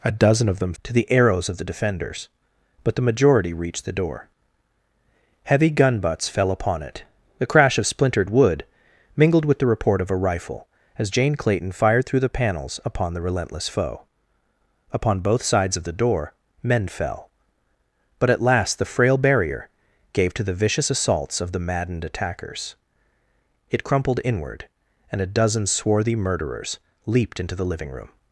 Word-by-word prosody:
A - - +1
dozen 110 +1 +4
of 95 0 -2
them 90 -1 -3
to - - -9
the 120 0 +1
arrows 115 -8 +4
of 90 - -6
the - - -7
defenders; 95 -1 -5 0.5
but - - -1
the - - 0
majority 120 -6 +4
reached 85 0 -6
the - - -6
door. - - -6 1.2
Heavy 150 +3 +5
gun 135 -8 +4
butts 80 -2 -2
fell 95 -2 0
upon 90 -4 -3
it. 70 - -14 0.3
The - - -1
crash - - +6
of - - 0
splintered - - +1
wood - - +4 0.5
mingled 160 +1 +6
with 140 -2 +2
the 135 - +1
report 105 -4 +2
of 90 - -4
a 95 - +1
rifle 90 -2 -4 0.3
as 110 -3 -3
Jane 135 +8 +2
Clayton 95 -8 -2
fired 110 +6 +3
through 130 - +1
the 130 - +1
panels 100 - -3
upon 85 -1 -4
the 85 - -7
relentless 90 -1 -4
foe. - - -5 0.9
Upon 105 -3 0
both 105 +7 0
sides 95 -1 +2
of 90 - -6
the 85 0 -7
door 115 -5 -1 0.3
men 120 -5 +1
fell; 85 - -7 0.9
but 125 0 +4
at 120 - +2
last 120 -5 +3
the 95 - 0
frail 125 +6 +3
barrier 135 -1 +1 0.4
gave 90 - +1
to 115 - -3
the 95 -2 -3
vicious 105 +10 +1
assaults 135 - 0
of 90 0 -5
the 95 - -4
maddened 90 -1 -5
attackers; 80 - -8 0.9
it - - -1
crumpled 135 -2 0
inward 105 - -5 0.4
and 100 - -4
a 95 - -1
dozen 110 +1 +1
swarthy 105 +4 +2
murderers 95 -6 -4 0.3
leaped 110 -4 0
into 90 0 -7
the 95 - -3
living 80 -4 -5
room. 65 -1 -13
105 Hz, 170 wpm, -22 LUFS, 90-125 Hz, 1.2 s, crash